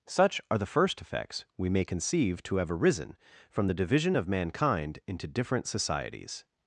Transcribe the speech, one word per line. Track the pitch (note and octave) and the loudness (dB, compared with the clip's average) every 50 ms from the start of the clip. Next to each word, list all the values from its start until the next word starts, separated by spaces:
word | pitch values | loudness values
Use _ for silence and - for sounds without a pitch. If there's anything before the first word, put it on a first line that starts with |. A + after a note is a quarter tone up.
| _ | _
Such | - - - F#3 G3+ - - - _ | -2 4 4 4 4 4 -4 -2 _
are | - | 0
the | G#2 G2+ | 0 0
first | - - D3 F#3 F#3+ - - | 0 2 2 2 2 0 -6
effects | F#2 - - A#1 G#1 - - - - _ _ | -8 -6 -4 -4 -4 -6 -10 -14 -14 _ _
we | - F#2 F2+ | -2 0 2
may | F#2+ F#2+ F2+ | 2 2 2
conceive | - F#2+ E2+ - - - E3+ C3 F#2+ F2+ - - | 2 -2 -4 -2 0 2 2 2 2 0 -2 -4
to | - G2 | -2 0
have | F#2+ F2+ D#2+ | 0 0 0
arisen | E2+ E2 B2+ F#3 C#3 F2 C2 G1+ - _ _ - - - - _ | 0 2 2 2 2 2 -4 -10 -12 _ _ -20 -20 -20 -20 _
from | _ - G2+ | _ 0 2
the | F#2 F2+ | 2 2
division | E2 F#2+ E2+ B2 D3+ D#3 F#3 F#3 | 0 2 2 2 2 2 2 2
of | C3+ F2 | 2 0
mankind | F2+ G2 F#2+ F2 E2+ - - D3+ C#3+ A2+ E2 D2 D2+ D2+ - _ | 0 0 0 0 -2 -2 0 2 2 2 0 -2 -4 -8 -10 _
into | - G2 F2+ - | -8 -8 -6 -8
different | D#2 C#2+ A#2+ B2 - C3 A#2+ - | -4 -4 -4 -2 0 -2 -2 -2
societies. | - - G2+ - - D#2+ D2 B1 G#1+ - G1+ G1+ - - - - _ _ _ _ | -4 -4 -4 -2 -2 -2 -2 -4 -6 -10 -12 -14 -14 -14 -14 -16 _ _ _ _